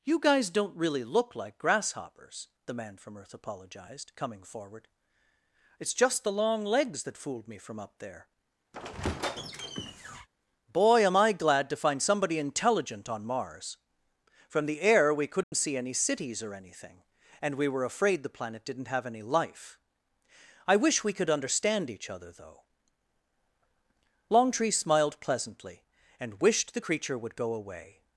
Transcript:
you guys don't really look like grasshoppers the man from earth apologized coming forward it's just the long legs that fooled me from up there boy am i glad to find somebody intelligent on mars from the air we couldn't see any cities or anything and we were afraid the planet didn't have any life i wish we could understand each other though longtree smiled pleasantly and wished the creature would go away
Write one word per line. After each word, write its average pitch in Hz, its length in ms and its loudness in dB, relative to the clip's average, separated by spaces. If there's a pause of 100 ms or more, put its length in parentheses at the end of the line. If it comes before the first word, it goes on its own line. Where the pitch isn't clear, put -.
you 311 160 0
guys 277 300 4
don't 202 260 0
really 156 280 0
look 165 320 0
like 107 240 -8
grasshoppers - 880 -2 (180)
the 131 80 -6
man 110 240 -8
from 104 200 -16
earth 98 180 -16
apologized 95 800 -12
coming 113 260 -6
forward 104 460 -14 (920)
it's - 140 -4
just 247 300 2
the 208 80 2
long 214 340 2
legs 233 380 2
that - 140 -10
fooled 123 300 -8
me 110 120 -14
from 110 200 -12
up 98 200 -14
there 90 280 -14 (2500)
boy 220 320 6
am 185 120 4
i 214 160 6
glad 143 380 2
to 147 60 -2
find 143 240 0
somebody 180 380 0
intelligent 143 680 -2
on 110 180 -6
mars 117 520 -6 (720)
from 151 180 0
the 151 140 -4
air 175 320 6
we 147 140 0
couldn't 180 300 -4
see 143 200 -2
any 127 160 -4
cities 127 480 -2
or 107 140 -8
anything 92 480 -18 (400)
and 143 140 -2
we 143 120 2
were 131 160 0
afraid 180 380 0
the 131 80 -8
planet 113 340 -10
didn't 127 240 -8
have 127 180 -2
any 110 180 -10
life 131 560 -2 (880)
i 190 80 8
wish 269 260 4
we 208 120 0
could 170 160 0
understand 170 600 0
each - 200 -10
other 90 200 -10
though 78 320 -20 (1700)
longtree 226 400 4
smiled 151 500 4
pleasantly 107 640 -6 (380)
and 107 200 -10
wished - 340 2
the 240 60 -2
creature 151 400 -2
would 113 200 -8
go 117 160 -2
away 98 500 -12 (140)